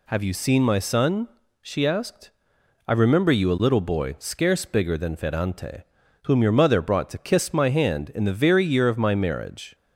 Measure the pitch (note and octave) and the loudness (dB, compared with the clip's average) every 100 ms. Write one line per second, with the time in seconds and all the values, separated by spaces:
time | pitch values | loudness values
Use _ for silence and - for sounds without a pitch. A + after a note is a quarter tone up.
0 | _ A2 G2+ F2+ - C3 B2+ G2+ - A#2 | _ -4 -4 -4 0 2 2 0 0 0
1 | C3+ G3+ A#3 _ _ _ - - C#3+ F#3 | 0 -2 -6 _ _ _ -12 -4 -2 -2
2 | A#3+ _ - _ _ _ _ _ - A2+ | -8 _ -20 _ _ _ _ _ -2 2
3 | A2+ D#3+ F3+ A#2+ F2+ F2 A#2+ A#2+ F2 D#2+ | 4 4 4 2 2 2 2 2 0 -4
4 | C2+ - - - E3+ F#3 - A2 E2+ D#2+ | -4 -8 -12 -4 -2 -2 -2 -2 0 -2
5 | E2 D#2+ D#2+ D#2+ F2+ F2+ - - - _ | -4 -4 -4 -2 -4 -6 -12 -14 -20 _
6 | _ _ - C3 A2 A#2 D#3+ G#2 D#2+ F#2+ | _ _ 0 2 4 4 4 2 2 -2
7 | - - - F3+ - D#3+ C3+ D3+ C3 D2 | -2 -12 -2 -2 0 -2 0 0 0 -2
8 | D2 - G2+ F#2+ D3+ F#3 F3+ B2+ B2 A2+ | -6 -4 -4 0 2 2 2 0 0 0
9 | G#2+ G2+ F#2 B1+ G1+ - - _ _ | 0 0 -2 -4 -8 -14 -20 _ _